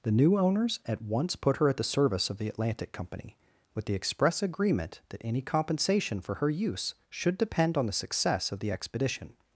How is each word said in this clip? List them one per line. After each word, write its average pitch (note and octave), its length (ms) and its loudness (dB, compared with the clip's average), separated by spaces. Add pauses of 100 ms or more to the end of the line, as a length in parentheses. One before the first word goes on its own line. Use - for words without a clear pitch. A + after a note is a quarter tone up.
The A2+ 80 0
new D3+ 280 6
owners G3+ 480 2
at A2 140 -2
once A2+ 340 -2
put C3+ 220 2
her D3 120 4
at C3+ 80 0
the - 60 -4
service B2 480 2
of G2+ 80 -6
the G#2+ 100 -2
Atlantic A2 420 -2
Company, - 460 -10 (380)
with A2 100 -4
the G#2 80 0
express - 480 0
agreement F3+ 680 0
that - 140 -12
any A#2 180 -2
compensation D#3+ 800 0
for E3 140 -4
her D3 140 0
use E3 460 -4 (160)
should F3+ 260 0
depend E3 400 2
on C3+ 80 2
the G2+ 80 0
success - 580 -2
of G2 100 -6
the G#2 100 -2
expedition. - 600 -4 (220)